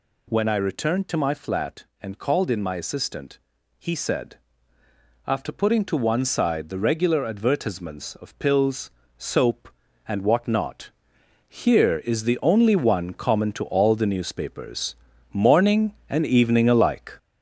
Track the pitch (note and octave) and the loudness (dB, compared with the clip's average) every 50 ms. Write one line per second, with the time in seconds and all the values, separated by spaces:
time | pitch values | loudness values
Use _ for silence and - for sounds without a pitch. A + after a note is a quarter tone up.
0 | _ _ _ _ _ - A2+ A2 A2 A2 G#2+ G2+ G2 G2 - - - D#3 E3+ G3 | _ _ _ _ _ -2 -2 0 0 0 0 0 -2 -2 -4 -4 -4 -2 -2 -2
1 | F#3 - - D#3 D3 C3+ D3 - - - G2+ E2 D#2 C#2 _ - - _ _ _ | -4 -4 -4 -2 -2 -2 -4 -6 -6 -4 -4 -4 -4 -6 _ -16 -20 _ _ _
2 | - G2+ G2 _ - C#3 D3 F3+ F#3+ C#3+ A#2+ G#2+ G2+ F#2+ F#2 F2 E2+ - - C#3 | -12 -12 -12 _ -2 -2 0 0 0 0 -2 -2 -2 -4 -4 -6 -6 -6 -6 -6
3 | - - - D2+ C#2 C2 - _ _ _ _ _ _ _ _ _ _ E3+ E3+ - | -6 -6 -8 -12 -12 -14 -20 _ _ _ _ _ _ _ _ _ _ -6 -6 -4
4 | - - F#2+ C#2+ A#1+ - - _ _ _ _ _ _ _ _ _ _ _ _ _ | -4 -4 -4 -4 -6 -12 -20 _ _ _ _ _ _ _ _ _ _ _ _ _
5 | _ _ _ _ _ - C3+ C3 _ - C#3 - G3 G3+ A#3 A3+ G3 - - C#3 | _ _ _ _ _ -4 -4 -4 _ -10 -4 -2 0 0 2 0 0 -2 -2 0
6 | A#2 A2 A2+ B2 C3 B2+ - - F#2+ E2+ E2 D#2+ D#2+ D#2 F#2 F#2 G2+ B2 E3 D#3 | 0 0 0 0 -2 -2 -2 -2 0 0 -2 -4 -6 -8 -6 -2 0 0 0 0
7 | F3 E3+ D#3+ D3 C3 A2+ G#2+ G2 G#2 A#2+ C#3+ C#3+ - A2+ F#2 F2 F2 D#2+ D2+ D2+ | 0 0 0 -2 -2 -4 -8 -2 0 0 0 0 -4 -8 -8 -8 -12 -12 -12 -12
8 | - - - - F#2 - _ _ - C#3+ C#3+ C#3 C3+ C3+ C3+ - - - _ _ | -16 -16 -16 -18 -20 -20 _ _ 0 0 2 2 2 0 -2 -6 -14 -16 _ _
9 | _ _ _ _ - - - D#3 C3 A#2+ A2+ _ _ - _ _ _ _ _ _ | _ _ _ _ -12 -2 0 2 2 2 0 _ _ -20 _ _ _ _ _ _
10 | _ - G#2+ G2+ F#2+ G#2 A2+ A#2+ - - A2 G#2+ E2+ C2 - - - - _ _ | _ -6 -6 -2 2 2 0 0 0 -2 -2 0 -2 -2 -8 -14 -20 -20 _ _
11 | _ _ _ _ _ _ _ _ _ _ - - - A#3+ B3 G3+ B2+ F#2+ E2 D#2 | _ _ _ _ _ _ _ _ _ _ -20 -2 0 4 4 4 4 4 0 -2
12 | - A2+ A#2 A2 A2 A#2 B2 - - D3 G3 A3+ A#3 A3 G#3+ F3+ C3 A2+ G2+ F2+ | -2 -4 -4 -2 0 -2 -2 0 2 2 4 4 4 4 2 4 2 2 2 2
13 | F2 F2 F2 - - B2+ A2 G#2+ G#2+ G#2+ G2+ - G2 - - F#2 G2+ A2 A2+ G#2+ | -2 -6 -10 -4 -2 0 0 2 0 -2 -2 -4 -6 -2 2 2 4 4 4 2
14 | A2+ G#2 G2 F#2 F2 - - - D#2+ C2+ _ C#2 B1 A1 A#1+ - - - - _ | 0 0 0 -2 -4 -6 -8 -8 -8 -8 _ -12 -14 -12 -10 -10 -10 -10 -12 _
15 | _ _ _ _ _ _ - G2 G#2 A#2+ C#3+ E3+ G3 G#3 G#3 G#3+ G#3+ G#3+ G#3 _ | _ _ _ _ _ _ -2 4 6 6 6 6 6 4 2 2 0 -2 -6 _
16 | _ _ - D#3 D#3+ G#2+ B2+ B2 A#2+ A2+ A#2 A#2 A#2 A#2+ A#2+ A#2 G2+ D#2+ C2 - | _ _ -2 -2 0 4 4 4 4 4 4 4 4 6 6 6 4 2 0 -4
17 | _ - - - _ _ _ _ | _ -20 -20 -20 _ _ _ _